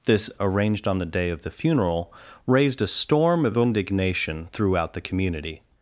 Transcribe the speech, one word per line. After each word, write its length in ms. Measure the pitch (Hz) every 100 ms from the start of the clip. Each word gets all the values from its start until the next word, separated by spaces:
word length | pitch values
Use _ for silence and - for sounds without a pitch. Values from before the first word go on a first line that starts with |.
This 260 | - 107 - -
arranged 480 | 98 98 107 104 104
on 100 | 92
the 80 | 85
day 240 | 90 87
of 140 | 85
the 60 | 92
funeral 640 | - 160 151 90 85 87 - - - -
raised 360 | 131 143 123
a 60 | 101
storm 580 | - - 151 165 175 131
of 100 | 113
indignation 920 | 120 107 92 98 92 90 - 80 82
throughout 420 | - 101 90 82
the 80 | 87
community. 600 | - 92 95 80 78 76 _ _